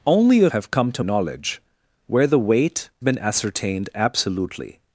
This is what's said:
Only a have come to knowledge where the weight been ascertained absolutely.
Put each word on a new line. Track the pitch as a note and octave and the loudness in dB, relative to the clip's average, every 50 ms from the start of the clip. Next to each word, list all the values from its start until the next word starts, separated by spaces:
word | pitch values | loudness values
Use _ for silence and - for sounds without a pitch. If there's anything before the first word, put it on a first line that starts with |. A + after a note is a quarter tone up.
| _ | _
Only | C#3+ E3+ G#3 A#3 B3 B3+ A#3 F#3+ | 2 2 4 4 4 6 6 4
a | |
have | E3 - G#2+ - - | 4 2 -2 -6 -2
come | - C3+ A#2+ B2 | -2 0 0 0
to | A#2+ - | -2 -4
knowledge | F#2+ F#2 G#2 G#2 F#2 D2+ C2 C2 - - - - _ _ _ _ _ _ _ _ _ | -4 -2 0 -2 -2 -2 -6 -8 -8 -10 -10 -10 _ _ _ _ _ _ _ _ _
where | - A2 B2 C#3+ | -2 2 2 4
the | C#3+ D3+ C3+ | 4 4 2
weight | A2 G2+ A2+ A#2+ C#3+ E3+ - - - - _ _ | 4 2 2 2 2 0 -4 -8 -12 -12 _ _
been | B2 C3 C3 - | -2 -2 -2 0
ascertained | - G#2+ - - - G#2 - - - G2 F#2+ F#2+ G2 - - | -4 -4 -4 -2 -4 -4 -6 -4 -4 -4 -4 -4 -6 -8 -4
absolutely. | G#2 A2 A#2+ - - - G2+ F#2 F#2 F#2 - - - - G1+ - _ _ _ | -2 -2 -2 -2 -2 -4 -2 -2 -4 -4 -6 -6 -12 -14 -14 -14 _ _ _